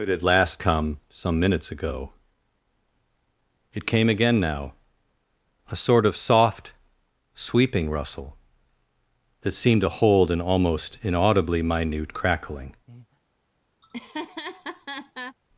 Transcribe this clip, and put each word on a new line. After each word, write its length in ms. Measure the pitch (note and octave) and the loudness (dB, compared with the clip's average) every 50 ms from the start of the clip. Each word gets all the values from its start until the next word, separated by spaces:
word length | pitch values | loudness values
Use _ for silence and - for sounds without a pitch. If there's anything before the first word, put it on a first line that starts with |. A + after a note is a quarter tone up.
It 60 | G#2+ | -2
had 160 | G2 F#2 E2+ F2 | -2 -2 0 2
last 340 | F2+ F2+ F#2+ F#2 F2+ - | 4 4 4 4 2 -2
come 400 | - - F#2 D#2+ D#2 D#2 D#2 D#2 - _ _ | -2 0 2 2 2 0 -2 -6 -8 _ _
some 300 | - - - F#2 E2+ D#2+ | -20 -6 -2 -2 0 2
minutes 300 | F2 G2 F#2 D#2+ - - | 2 2 0 0 -4 -8
ago; 440 | D#2 C#2+ E2+ D2+ C2+ B1+ C2+ - _ _ _ _ _ _ _ _ _ _ _ _ _ _ _ _ _ _ _ _ _ _ _ _ _ _ _ _ _ _ _ _ | -10 -8 -8 -8 -8 -8 -10 -12 _ _ _ _ _ _ _ _ _ _ _ _ _ _ _ _ _ _ _ _ _ _ _ _ _ _ _ _ _ _ _ _
it 140 | _ G#2+ - | _ -8 -4
came 240 | - - A2 A2 A2+ | 0 2 4 4 4
again 300 | A2 G2 A2+ A#2+ A#2+ A2 | 2 2 2 2 2 2
now 340 | F2 D#2+ D2+ D2 C#2+ B1+ - _ _ _ _ _ _ _ _ _ _ _ _ _ _ _ _ _ _ - | 0 -2 -4 -6 -8 -12 -14 _ _ _ _ _ _ _ _ _ _ _ _ _ _ _ _ _ _ -12
a 40 | G#2+ | -10
sort 320 | - - - A#2+ A#2 G#2+ | -6 0 4 4 4 4
of 100 | G#2 F2 | 2 0
soft 540 | - - - A#2+ A2+ A#2 A2+ - - - - _ _ _ _ _ _ _ _ _ _ _ _ _ | -2 2 4 6 6 6 4 0 -8 -20 -20 _ _ _ _ _ _ _ _ _ _ _ _ _
sweeping 520 | - - - - A#2+ C3 B2 - F#2+ D#2+ | -14 -10 0 2 2 2 2 0 -4 -2
rustle 480 | D2+ D2+ D2 C#2 - - - C#2 C2+ - _ _ _ _ _ _ _ _ _ _ _ _ _ _ _ _ _ _ _ _ _ | -2 -4 -6 -6 -8 -12 -14 -14 -16 -18 _ _ _ _ _ _ _ _ _ _ _ _ _ _ _ _ _ _ _ _ _
that 120 | - G2+ F#2 | -6 -6 -4
seemed 280 | - - A#2+ A#2 G#2 | 0 2 2 4 4
to 80 | F#2+ F2 | 2 0
hold 420 | - - A#2 G#2+ G2+ F#2+ F2+ E2 | 0 2 2 4 6 4 4 2
an 100 | F2 E2+ | 0 -4
almost 560 | E2+ F2+ F#2+ F#2+ F#2 E2+ D#2+ D#2 - - - - - | 0 0 2 2 2 2 0 -2 -6 -10 -14 -8 -6
inaudibly 580 | G2+ F2 F2 F#2 G#2+ G#2 G2 E2 E2 E2+ E2+ | -4 -2 2 2 2 2 2 0 0 -2 -2
minute 540 | E2 E2 E2 E2 E2+ D#2+ D#2 D#2 D2+ - - | -2 -2 -2 -2 -2 -4 -4 -6 -8 -8 -8
crackling. 600 | - - F#2 E2+ D#2+ - - D2+ C#2 C2+ C2+ - _ _ - A#2+ B2 A#2+ _ _ _ _ _ _ _ _ _ _ _ _ _ _ _ _ _ - A#3+ - - - D#4 D#4+ - - D#4+ D4+ E4+ F4+ - _ D4 E4+ _ _ - C#4 C4+ C4+ _ _ C4 B3 B3+ C4 _ _ _ _ | -4 -2 -2 -2 -2 -6 -14 -14 -14 -14 -16 -18 _ _ -20 -20 -20 -20 _ _ _ _ _ _ _ _ _ _ _ _ _ _ _ _ _ -18 -18 -18 -12 -12 -12 -12 -10 -14 -14 -14 -14 -16 -14 _ -16 -16 _ _ -14 -14 -14 -14 _ _ -14 -14 -14 -14 _ _ _ _